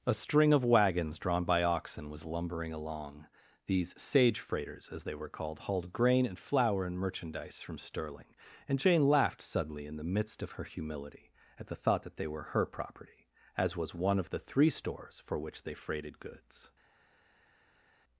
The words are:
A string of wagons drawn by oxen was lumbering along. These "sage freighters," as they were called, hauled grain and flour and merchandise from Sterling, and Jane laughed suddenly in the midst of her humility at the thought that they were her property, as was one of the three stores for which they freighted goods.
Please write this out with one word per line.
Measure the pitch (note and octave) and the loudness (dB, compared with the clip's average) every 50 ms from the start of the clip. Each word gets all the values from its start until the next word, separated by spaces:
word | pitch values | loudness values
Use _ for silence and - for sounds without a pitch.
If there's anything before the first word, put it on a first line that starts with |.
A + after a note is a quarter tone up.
| _ | _
A | - A2 | 2 0
string | - - - - D3 D3+ D3+ | 0 -2 2 4 6 8 8
of | D3+ C#3 B2+ | 6 6 6
wagons | A#2+ A#2+ A2 G#2 G2 E2+ F2 E2 D#2 D2+ - | 6 8 8 8 6 4 2 0 0 -4 -2
drawn | - F#2 F2 F2+ F2 | 0 2 2 2 4
by | F2 F2 E2+ | 4 4 4
oxen | F2 F2 E2+ D#2+ - - - - D2+ D2 | 4 4 2 2 -2 -6 -10 -8 -8 -8
was | D2+ D2+ E2 | -8 -8 -6
lumbering | D#2+ D#2+ E2+ F2 E2+ F2 E2 E2 D#2+ D#2+ | -4 -4 -2 -2 -2 -4 -4 -4 -4 -6
along. | D#2 D#2 D#2 D#2 D#2 D2 D2 C#2+ D2 D#2 _ _ - _ _ _ _ _ | -6 -6 -6 -6 -6 -6 -8 -10 -14 -18 _ _ -20 _ _ _ _ _
These | - F#2+ F#2 E2+ - - - | 0 0 0 0 -2 -4 -6
"sage | - - - C3+ B2+ A#2+ A2+ - | -4 2 4 4 4 4 2 -2
freighters," | - - F2+ D#2 D2 C#2+ C#2+ C#2 - - | -6 -6 -4 -4 -4 -8 -10 -14 -12 -12
as | D#2 D#2 - | -10 -8 -6
they | F2 D2+ | -6 -6
were | D2+ D#2 D2 | -6 -8 -10
called, | - - D#2+ D#2 D#2 - | -8 -6 -6 -6 -6 -8
hauled | - - G2 F#2 F2 F#2 - | -4 -2 -2 -2 -2 -4 -2
grain | - A#2+ B2 B2+ B2+ B2+ | 2 4 4 4 4 2
and | A2 F#2 - | 0 -4 -10
flour | - - C#3+ C3+ B2 A2+ G#2 F#2+ F#2 | -6 -2 0 2 2 2 2 0 0
and | F2+ F2+ | -2 -2
merchandise | F2+ F#2+ F#2+ - - - E2 D#2 D#2 D#2 D#2 - - | -2 -2 -2 -4 -6 -8 -8 -8 -8 -8 -8 -10 -10
from | - - D#2 | -10 -10 -10
Sterling, | D2 - - - F2 D#2 D2+ C#2+ C2+ - _ _ _ - - - - - | -10 -10 -8 -6 -6 -6 -6 -8 -12 -16 _ _ _ -20 -20 -20 -18 -4
and | - C#3 C3+ | -2 -2 2
Jane | - F#3+ F3 D#3+ C#3+ | 4 4 4 6 6
laughed | C#3 D3 C#3+ A#2+ F2+ - - - | 6 6 6 4 2 0 -4 -8
suddenly | - - F#2+ D#2+ D#2 D2+ D2 D2 | -2 0 -2 -2 -2 -6 -8 -8
in | D2 D#2 | -8 -8
the | D2+ D2+ E2+ | -6 -2 0
midst | F#2 G#2+ G#2+ - - - | 0 0 0 -2 -4 -8
of | - - - | -8 -8 -8
her | - D#2+ | -10 -10
humility | - - - D#2 D#2 D#2 D2 C#2+ C#2+ - - - _ _ _ _ _ _ - | -8 -6 -6 -6 -4 -6 -6 -8 -10 -14 -16 -20 _ _ _ _ _ _ -14
at | G#2+ | -10
the | - E2+ | -10 -10
thought | - - A#2+ G#2 F2+ - | 0 2 2 2 2 0
that | - _ | -8 _
they | - F2+ | -6 -4
were | D#2 D2+ D2+ D2+ - - | -4 -4 -6 -8 -2 0
her | A2+ F2+ | 0 0
property, | - - - - - - - - - - _ _ _ _ _ _ _ _ | 0 -2 -8 -8 -8 -10 -18 -20 -20 -20 _ _ _ _ _ _ _ _
as | - G2 F#2 - | 0 0 0 0
was | F2 E2 - - | -2 -4 -4 -4
one | E2+ F2 G2 G2 | 0 2 4 4
of | G2 F2 - | 2 2 0
the | - | -6
three | - - - - C3+ D3 D#3+ | -8 -8 0 4 6 6 6
stores | - - - F2+ - - - - - - | 4 0 -4 -6 -6 -6 -12 -14 -16 -18
for | - - E2+ D#2 | -8 -6 -4 -4
which | D2+ D#2 - - - | -4 -6 -8 -10 -10
they | D#2+ D2+ | -10 -10
freighted | - - - D#2+ D2+ D2 D2+ D2 _ | -10 -6 -6 -6 -4 -6 -10 -14 _
goods. | - - - - _ _ - - - - _ _ _ _ _ _ _ _ _ _ _ _ _ _ _ _ _ _ _ _ _ _ _ _ _ _ _ _ _ | -14 -14 -14 -14 _ _ -18 -18 -18 -20 _ _ _ _ _ _ _ _ _ _ _ _ _ _ _ _ _ _ _ _ _ _ _ _ _ _ _ _ _